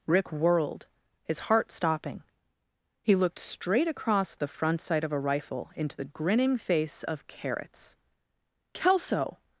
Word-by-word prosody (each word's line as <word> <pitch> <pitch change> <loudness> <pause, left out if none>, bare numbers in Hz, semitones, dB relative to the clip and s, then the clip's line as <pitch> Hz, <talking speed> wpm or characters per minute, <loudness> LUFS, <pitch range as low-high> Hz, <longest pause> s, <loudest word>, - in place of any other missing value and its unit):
Rick 180 +3 +3
whirled, 160 0 +1 0.4
his 160 -1 -2
heart 225 0 +3
stopping. 160 -2 -2 0.8
He 205 - +6
looked 180 -2 +1
straight 230 - +1
across 210 - 0
the 145 - -3
front 160 +3 -1
sight 160 -3 0
of 155 - -2
a 145 - 0
rifle 140 -2 -3
into 150 -2 -4
the 135 - -5
grinning 210 - +2
face 160 -8 -1
of 155 -3 -6
Carrots - - -7 0.8
Kelso! 370 0 +2
165 Hz, 140 wpm, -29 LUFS, 155-200 Hz, 0.8 s, He